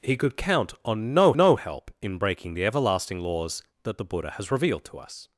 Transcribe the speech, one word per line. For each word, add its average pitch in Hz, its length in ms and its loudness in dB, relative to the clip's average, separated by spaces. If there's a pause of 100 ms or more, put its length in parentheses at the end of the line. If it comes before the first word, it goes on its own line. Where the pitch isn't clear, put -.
He 131 160 0
could 139 180 0
count 160 380 0 (100)
on 113 300 -2
no 175 220 8
no 170 200 6
help - 360 -10 (100)
in 92 160 -4
breaking 90 360 -2
the 90 120 0
everlasting 104 540 0
laws 82 420 -4 (220)
that 110 140 -6
the 104 80 -6
Buddha 76 260 -6
has - 180 -10
revealed 135 360 -2
to - 120 -16
us. - 300 -18 (100)